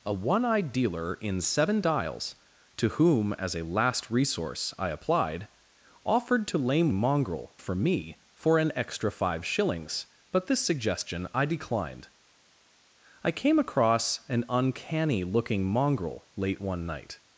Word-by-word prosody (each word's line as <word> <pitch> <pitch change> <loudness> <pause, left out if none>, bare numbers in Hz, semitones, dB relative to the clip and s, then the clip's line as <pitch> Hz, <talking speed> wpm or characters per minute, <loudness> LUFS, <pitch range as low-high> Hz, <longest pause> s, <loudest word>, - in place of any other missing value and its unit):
A 105 - -2
one 150 - +1
eyed 215 - +1
dealer 95 -9 -1
in 100 -4 -4
Seven 155 - +3
Dials, 160 -7 -1 0.4
to - - +2
whom, 135 -11 +4
as 95 -2 -4
a 85 - -4
last 110 +9 +1
resource, 120 - 0
I - - -1
applied, - - -1 0.6
offered 240 -1 +2
to 175 - 0
lame 150 +4 +3
mongrel 130 +6 0
for - - -6
me - - -1 0.2
for 160 0 +3
an 155 0 +3
extra - - -2
five - - -2
shillings, 80 -3 -1 0.2
but 185 0 +1
this 270 -2 +3
suggestion 110 - -1
I 130 +2 +3
declined. 115 - -4 1.1
I 165 - +2
came 290 - +3
across 115 - +2
an 120 -2 0
uncanny 130 - 0
looking 110 +1 0
mongrel 130 +8 0
late 95 -1 -2
one 90 -4 -4
night. 80 -5 -9
125 Hz, 140 wpm, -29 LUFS, 95-160 Hz, 1.1 s, whom